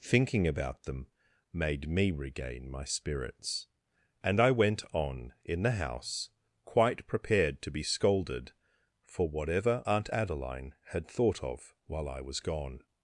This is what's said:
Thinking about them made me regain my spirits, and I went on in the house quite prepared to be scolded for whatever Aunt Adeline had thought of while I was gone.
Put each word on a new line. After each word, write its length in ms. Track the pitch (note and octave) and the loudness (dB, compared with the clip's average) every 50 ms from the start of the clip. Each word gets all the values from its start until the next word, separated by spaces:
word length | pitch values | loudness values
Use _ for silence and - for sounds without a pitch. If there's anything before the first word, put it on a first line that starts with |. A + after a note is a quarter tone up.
Thinking 460 | - - - B2 C3 - - G#2+ F2+ | 2 4 4 4 4 4 2 2 2
about 360 | D#2+ C#2+ - C#2 C2 B1+ _ - | 2 2 0 -4 -4 -6 _ -8
them 240 | - C2+ C2+ C2+ _ _ _ _ _ _ _ _ _ - | -8 -6 -6 -8 _ _ _ _ _ _ _ _ _ -4
made 340 | E2+ E2 D2+ D2 C#2 C#2 | -2 0 0 0 -2 -2
me 240 | D2+ E2 F#2+ G2+ G2 | 0 2 2 2 2
regain 580 | E2+ C#2+ C#2 C2+ C2 - C2 B1+ A#1+ B1 B1+ C2 | 2 -2 -6 -6 -6 -8 -8 -8 -8 -8 -10 -8
my 140 | C2 C2+ C#2 | -8 -8 -6
spirits, 840 | - - - _ D#2 D2 C2+ B1+ - - _ - - - - - _ _ _ _ _ _ _ _ _ _ _ - | -4 -6 -4 _ -4 -4 -2 -4 -6 -10 _ -10 -8 -8 -8 -10 _ _ _ _ _ _ _ _ _ _ _ 0
and 160 | F#2+ G2 G#2 | 2 4 6
I 120 | A#2 C3 | 6 6
went 320 | C3 A2+ G#2 G#2 G#2+ - - - - | 6 6 6 4 4 0 -6 -2 -2
on 400 | E2+ D2+ C#2+ C2 B1+ A#1 A#1+ - _ _ | 0 0 0 -4 -8 -10 -12 -16 _ _
in 180 | - E2 F2 G2 | -4 -2 2 2
the 80 | B2 | 2
house 580 | A#2+ G2+ D#2+ B1+ A#1+ B1 - - - - - - _ _ _ _ _ _ _ | 2 0 -2 -2 -4 -6 -8 -8 -8 -8 -10 -10 _ _ _ _ _ _ _
quite 420 | - - A#2 A2+ B2 - - - | 0 4 4 4 4 2 -2 -6
prepared 540 | - - A2 - - A2 G2+ E2+ D2 C#2 - - | -6 -6 -6 0 2 4 4 4 2 0 -4 -10
to 80 | - | -6
be 120 | C#2+ D#2 D2 | -6 -6 -4
scolded 720 | - - - - G2+ G2+ G2 F2 - C2 B1 C2 - _ _ _ _ _ _ _ _ _ _ | -4 -2 2 4 4 4 4 0 -2 -6 -6 -8 -10 _ _ _ _ _ _ _ _ _ _
for 280 | _ - - - F2+ D#2 | _ -12 -2 0 0 0
whatever 540 | D2 D2+ D2+ D2+ E2+ F#2+ A2 A#2+ A#2 B2 - | 0 -2 -2 0 0 2 2 2 0 0 0
Aunt 240 | G#2 G#2 G#2 G#2+ - | 0 0 0 0 0
Adeline 640 | - A#2 A2 F2+ D#2+ C#2+ C2 C2 C2 C2 C2 C2+ - _ _ - | -2 -2 0 -2 -2 -4 -4 -6 -6 -8 -10 -12 -14 _ _ -4
had 180 | - E2+ D#2+ | -4 -4 -4
thought 360 | - - - B2 A2 - - | -4 0 2 4 4 2 2
of 320 | - C2 B1 - - - _ _ _ | -4 -6 -6 -8 -12 -20 _ _ _
while 220 | - E2 D#2 D2+ C#2 | -8 -6 -6 -6 -6
I 120 | C2+ C2 | -6 -8
was 200 | C2 C2+ C#2 - | -8 -8 -8 -6
gone. 400 | - F2+ D#2+ D#2 C#2+ C2 B1+ B1+ _ _ _ _ | -4 -4 -4 -4 -4 -8 -10 -12 _ _ _ _